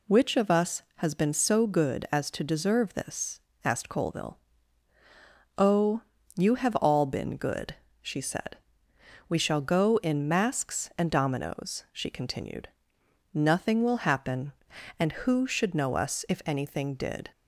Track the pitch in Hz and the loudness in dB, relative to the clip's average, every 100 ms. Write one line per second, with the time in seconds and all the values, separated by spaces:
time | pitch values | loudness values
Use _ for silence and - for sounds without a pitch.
0 | - 208 277 269 214 170 180 - _ - | 6 4 6 0 4 2 2 -4 _ -4
1 | 165 147 151 147 - 220 226 180 147 120 | -2 0 0 2 2 2 4 2 2 0
2 | - 147 143 - 147 156 180 233 214 - | -2 -2 -2 -6 -2 0 2 2 0 -4
3 | - - - - _ _ 139 113 - 160 | -10 -8 -8 -8 _ _ -4 -4 -4 -4
4 | 80 - - - _ _ _ _ _ _ | -4 -4 -10 -14 _ _ _ _ _ _
5 | _ - - - _ - 196 202 208 226 | _ -20 -20 -20 _ 2 4 6 2 0
6 | _ _ _ - 190 254 254 - 151 147 | _ _ _ 2 2 4 2 2 4 4
7 | 143 135 - - 131 - - - _ _ | 2 -2 -4 -4 -4 -4 -8 -14 _ _
8 | - 139 - - - - _ _ _ _ | -8 -8 -6 -8 -8 -16 _ _ _ _
9 | - - _ 165 - 151 135 180 208 226 | -20 -20 _ -2 2 0 2 2 4 2
10 | 160 147 147 170 226 - - - - - | 2 0 2 2 0 -2 -6 -8 -8 -4
11 | 170 151 135 131 80 - - - - - | 0 2 2 -2 -6 -8 -10 -12 -12 -10
12 | - - 127 - - - - _ _ _ | -8 -6 -8 -6 -8 -10 -14 _ _ _
13 | _ _ _ 151 151 170 - 226 233 240 | _ _ _ 2 4 4 2 2 2 0
14 | - 135 - 127 139 - _ - - - | 0 -2 -2 -4 -6 -12 _ -20 -20 -2
15 | 160 - - 254 262 - 214 160 135 80 | -2 0 0 0 0 -2 0 0 0 0
16 | - - - 180 - 143 143 151 139 131 | -2 -4 -4 -4 -2 -2 -2 -4 -4 -4
17 | - - - _ | -6 -6 -12 _